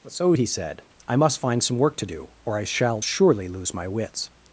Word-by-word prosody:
So 180 0 +2
he 125 -9 +3
said, - - -5 0.3
"I 120 - 0
must 155 -2 +4
find 120 -2 0
some 125 - +2
work 150 +3 +2
to 105 - -4
do 85 -5 -11 0.2
or 105 - -3
I 105 - -5
shall 115 -3 0
surely 110 - +3
lose 90 0 -5
my 90 +1 -7
wits. 110 - -5
120 Hz, 225 wpm, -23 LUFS, 100-140 Hz, 0.3 s, must